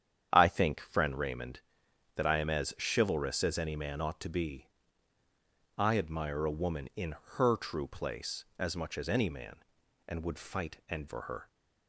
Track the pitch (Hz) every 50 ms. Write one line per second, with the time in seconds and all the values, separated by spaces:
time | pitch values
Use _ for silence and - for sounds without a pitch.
0 | _ _ _ _ _ _ - 85 87 85 - - 95 78 69 - - - - -
1 | 78 73 67 67 73 67 64 62 62 64 65 - _ _ _ _ _ _ _ _
2 | _ _ _ - 78 76 78 78 76 78 78 76 71 - - - - - - 123
3 | 110 98 85 76 69 67 - - - 85 82 87 82 78 78 76 76 73 71 73
4 | 80 76 78 _ - 85 78 90 82 76 69 65 - _ _ _ _ _ _ _
5 | _ _ _ _ _ _ _ _ _ _ _ _ _ _ _ - 104 107 113 107
6 | 85 76 80 80 78 73 71 73 78 78 76 76 87 87 82 73 67 - _ -
7 | 92 80 76 - - - - - 131 123 113 - - - - 80 71 65 - -
8 | 76 69 57 57 - - - - - _ _ - 90 87 82 87 78 76 - -
9 | 71 73 98 123 117 87 71 64 60 53 - - _ _ _ _ _ _ _ _
10 | _ - 87 82 80 85 76 - - - - 95 87 78 - - _ - 82 78
11 | 73 - - 58 - - 60 53 - _ _ _ _ _ _ _ _